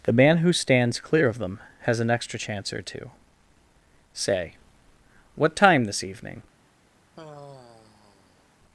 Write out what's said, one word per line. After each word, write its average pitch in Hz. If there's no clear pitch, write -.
The 120
man 143
who 170
stands 123
clear 156
of 113
them 101
has 117
an 117
extra 117
chance 101
or 110
two -
Say, 90
what 156
time 165
this 95
evening?" 95